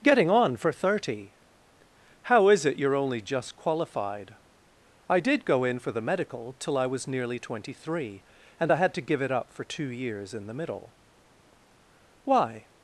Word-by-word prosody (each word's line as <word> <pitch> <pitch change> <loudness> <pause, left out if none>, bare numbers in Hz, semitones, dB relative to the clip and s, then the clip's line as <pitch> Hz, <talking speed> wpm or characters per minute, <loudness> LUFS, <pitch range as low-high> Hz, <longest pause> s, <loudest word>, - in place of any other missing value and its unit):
"Getting 260 - +7
on 215 - +6
for 165 +7 +1
thirty." 185 - -2 0.9
"How 225 -5 +7
is 210 -1 +7
it - - +2
you're 140 -1 +2
only 135 -4 -1
just 130 +4 -5
qualified?" 105 - -4 0.7
"I 180 +1 +4
did 275 +9 +1
go 130 - +3
in 125 0 0
for 125 - -6
the 115 - -4
medical 130 -5 -4
till 140 0 -2
I 130 0 +1
was 130 0 -5
nearly 125 -3 -3
twenty 120 +3 -9
three, 130 - -7 0.4
and 165 +1 +2
I 165 - +7
had 185 +2 +2
to 180 - -4
give 150 -4 -1
it 135 -1 -1
up 130 - -2
for - - -10
two 155 -5 -6
years 120 -6 -7
in 110 -3 -10
the 110 - -11
middle." 165 +5 -9 1.3
"Why?" 230 - +1
135 Hz, 180 wpm, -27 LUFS, 120-170 Hz, 1.3 s, Getting